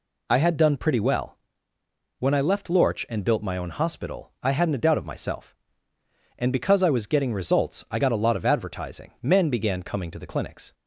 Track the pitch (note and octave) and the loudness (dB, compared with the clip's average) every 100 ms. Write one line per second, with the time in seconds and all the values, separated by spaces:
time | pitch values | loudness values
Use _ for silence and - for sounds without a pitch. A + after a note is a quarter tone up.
0 | _ _ _ - E3+ D3+ D#3 C#3+ D#3+ B2 | _ _ _ 2 2 4 2 4 0 2
1 | G#2+ B2 A#1+ _ _ _ _ _ _ _ | 0 0 -4 _ _ _ _ _ _ _
2 | _ _ C3 C#3+ C#3+ G3 - F3+ G2 F2 | _ _ 0 2 0 -2 0 2 2 0
3 | - A2 G2 A2 G#2 F2+ F2+ - E3 - | -4 -2 0 0 0 -4 -4 -2 -2 -2
4 | D#2 B1+ - _ C3 C#3 E3+ C3+ D#3 B2+ | -6 -8 -12 _ -2 0 0 2 2 0
5 | D2 B1+ - - - _ _ _ _ _ | -2 -2 -2 -4 -10 _ _ _ _ _
6 | _ _ _ _ B2+ B2+ - G3 F3+ B2+ | _ _ _ _ -2 0 2 4 4 2
7 | G#2+ D3 C3+ G#2 F2 E3+ D#2+ - - A2+ | 0 0 0 -2 0 0 2 -4 -4 -2
8 | C3 A2 A2+ G2 G#2 B2 F2+ - D2 - | 0 2 0 2 2 0 -2 -8 -8 -10
9 | G1+ _ B2 F#3+ E3 B2 G#2+ F#2 - G2+ | -14 _ 2 2 2 0 0 -2 -4 -6
10 | F2 E2 E2 D3 F#2+ - - _ | -4 -8 -6 -6 -6 -10 -14 _